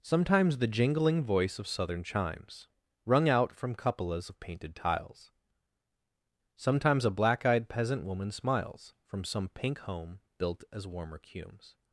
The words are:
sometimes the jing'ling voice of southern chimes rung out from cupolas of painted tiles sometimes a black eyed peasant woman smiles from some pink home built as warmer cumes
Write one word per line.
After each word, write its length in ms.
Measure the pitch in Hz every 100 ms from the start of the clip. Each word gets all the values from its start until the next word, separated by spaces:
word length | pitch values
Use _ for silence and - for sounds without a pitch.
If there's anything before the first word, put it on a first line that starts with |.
sometimes 540 | - 165 180 190 185 131
the 100 | 120
jing'ling 540 | 107 123 151 160 165
voice 380 | 120 95 92 -
of 80 | 104
southern 360 | - 90 87
chimes 640 | 87 104 87 - - - - _ _ _
rung 240 | - 131 160
out 220 | 123 123
from 240 | - 123
cupolas 560 | 117 127 - 90 85 -
of 100 | -
painted 360 | - 85 82
tiles 560 | - 87 80 - - - _ _ _ _ _ _ _ _ _ _ _ _
sometimes 500 | _ - 143 156 139
a 60 | 113
black 340 | 95 110 120
eyed 240 | 127 120 117
peasant 360 | 117 117 131
woman 260 | 87 92 101
smiles 640 | - 123 127 110 - - _ _
from 180 | 101
some 240 | 92 107 95
pink 300 | - 127 139
home 420 | - 90 82 92 _ _
built 260 | 87 90 -
as 160 | 107 95
warmer 320 | 90 82 80
cumes 560 | - 92 - 104 - _ _